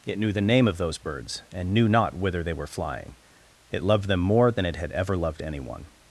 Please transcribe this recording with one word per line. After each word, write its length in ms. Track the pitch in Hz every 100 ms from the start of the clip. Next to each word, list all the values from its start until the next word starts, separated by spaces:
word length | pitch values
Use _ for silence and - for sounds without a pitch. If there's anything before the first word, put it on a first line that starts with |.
It 120 | - 95
knew 140 | 107
the 100 | 101
name 260 | 101 127 117
of 100 | 85
those 200 | 85 -
birds, 460 | - 69 58 - -
and 200 | 92 90
knew 140 | 107 113
not 280 | 113 95
whither 280 | 85 98 85
they 100 | 85
were 140 | 76 71
flying; 480 | - 80 64 - - _ - _ _ _
it 120 | 95
loved 240 | 92 107 98
them 120 | 92
more 320 | 90 110 120
than 140 | 113
it 100 | 90
had 160 | 78 82
ever 240 | 78 95
loved 260 | 92 82 78
anyone. 440 | 78 73 60 - 80 _ _